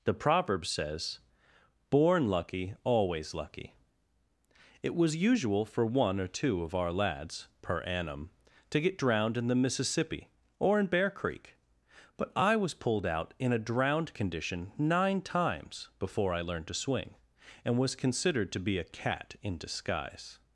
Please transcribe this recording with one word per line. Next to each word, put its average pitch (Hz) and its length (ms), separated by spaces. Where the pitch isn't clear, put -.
The 107 120
proverb 143 500
says, 78 540
"Born 156 360
lucky, 92 460
always 92 520
lucky." - 400
It - 140
was 165 200
usual 160 480
for 117 220
one 110 340
or 92 80
two 95 360
of 82 100
our 90 180
lads 87 580
(per 87 200
annum) 80 500
to 151 100
get 185 160
drowned 113 400
in 120 80
the 123 160
Mississippi 135 720
or 202 220
in 202 80
Bear 180 240
Creek, - 420
but - 180
I 202 200
was 196 180
pulled 107 320
out 82 320
in 127 160
a 117 60
drowned 131 560
condition 90 600
nine 180 460
times - 680
before 95 340
I 87 80
learned 85 260
to 87 140
swing, 127 320
and 120 140
was 131 160
considered 127 600
to 101 60
be 95 200
a 82 120
cat - 520
in 90 160
disguise. - 800